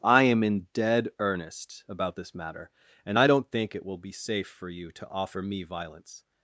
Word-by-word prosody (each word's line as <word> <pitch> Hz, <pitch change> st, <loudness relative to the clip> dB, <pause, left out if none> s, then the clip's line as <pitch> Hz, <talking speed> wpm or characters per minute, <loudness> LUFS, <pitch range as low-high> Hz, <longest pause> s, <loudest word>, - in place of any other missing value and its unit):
I 130 Hz, -, +9 dB
am 120 Hz, -3 st, +5 dB
in 100 Hz, -4 st, 0 dB
dead 115 Hz, 0 st, +2 dB
earnest 95 Hz, -5 st, -4 dB
about -, -, -4 dB
this -, -, -12 dB
matter, 80 Hz, -2 st, -11 dB, 0.3 s
and 105 Hz, +4 st, +2 dB
I 130 Hz, +3 st, +9 dB
don't 140 Hz, -2 st, +5 dB
think 110 Hz, -3 st, -2 dB
it -, -, -8 dB
will 95 Hz, -1 st, -8 dB
be 95 Hz, +3 st, -14 dB
safe 100 Hz, -1 st, -4 dB
for 90 Hz, -, -13 dB
you 85 Hz, -1 st, -12 dB
to -, -, -15 dB
offer 95 Hz, 0 st, -5 dB
me 100 Hz, 0 st, -5 dB
violence." 85 Hz, -1 st, -12 dB
95 Hz, 205 wpm, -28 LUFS, 90-110 Hz, 0.3 s, I